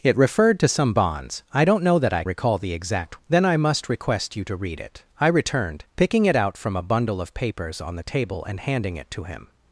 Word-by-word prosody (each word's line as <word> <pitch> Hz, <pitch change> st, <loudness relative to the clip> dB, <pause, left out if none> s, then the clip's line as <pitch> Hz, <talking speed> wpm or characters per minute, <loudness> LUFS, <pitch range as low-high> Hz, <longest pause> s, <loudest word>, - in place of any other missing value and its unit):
"It 125 Hz, -4 st, +4 dB
referred 205 Hz, -, +5 dB
to 155 Hz, -, +6 dB
some 135 Hz, -5 st, +2 dB
bonds; 75 Hz, -, -1 dB
I 140 Hz, -, +4 dB
don't 200 Hz, +2 st, +4 dB
know 175 Hz, -1 st, +5 dB
that -, -, +1 dB
I 85 Hz, -2 st, 0 dB
recall 105 Hz, +4 st, 0 dB
the 95 Hz, -3 st, -6 dB
exact." 90 Hz, 0 st, -5 dB
"Then 175 Hz, +3 st, +5 dB
I 180 Hz, -3 st, +4 dB
must 150 Hz, -3 st, +1 dB
request 120 Hz, -2 st, -2 dB
you 100 Hz, -, -5 dB
to 95 Hz, -, -6 dB
read 90 Hz, -4 st, -8 dB
it," -, -, -15 dB, 0.2 s
I 150 Hz, -, +5 dB
returned, 135 Hz, -, 0 dB
picking 205 Hz, +4 st, +3 dB
it 180 Hz, -, +4 dB
out 100 Hz, -2 st, +1 dB
from 105 Hz, -4 st, -5 dB
a 90 Hz, -, -3 dB
bundle 110 Hz, -1 st, -1 dB
of 90 Hz, +1 st, -9 dB
papers 100 Hz, -10 st, -6 dB
on 85 Hz, +2 st, -9 dB
the 85 Hz, -, -10 dB
table 120 Hz, +7 st, -4 dB
and 105 Hz, -2 st, -8 dB
handing 115 Hz, -10 st, -3 dB
it 70 Hz, -, -13 dB
to -, -, -8 dB
him. -, -, -13 dB
115 Hz, 240 wpm, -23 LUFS, 90-150 Hz, 0.2 s, to